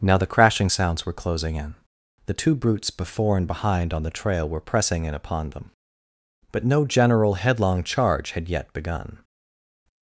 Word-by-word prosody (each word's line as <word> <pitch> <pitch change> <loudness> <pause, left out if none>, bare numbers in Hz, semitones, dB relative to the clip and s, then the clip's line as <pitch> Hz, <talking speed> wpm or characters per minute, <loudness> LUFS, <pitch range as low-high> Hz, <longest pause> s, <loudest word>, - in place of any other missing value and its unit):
Now 95 -1 +6
the 95 - 0
crashing 105 -2 +5
sounds 90 -4 0
were 85 - -7
closing 80 -2 -3
in. 75 0 -9 0.5
The - - -3
two 160 -1 +2
brutes 115 -6 0
before 100 +2 -1
and 90 - 0
behind 90 -4 -2
on 80 -1 -3
the 80 - -5
trail 90 -7 -2
were 80 0 -6
pressing 85 -2 0
in 80 -2 -5
upon 80 +1 -6
them. - - -15 0.8
But - - -3
no 145 +4 +3
general 120 -5 +4
headlong 95 -4 +1
charge - - 0
had 85 0 -7
yet 90 - -5
begun. 80 0 -8
90 Hz, 175 wpm, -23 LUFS, 80-110 Hz, 0.8 s, Now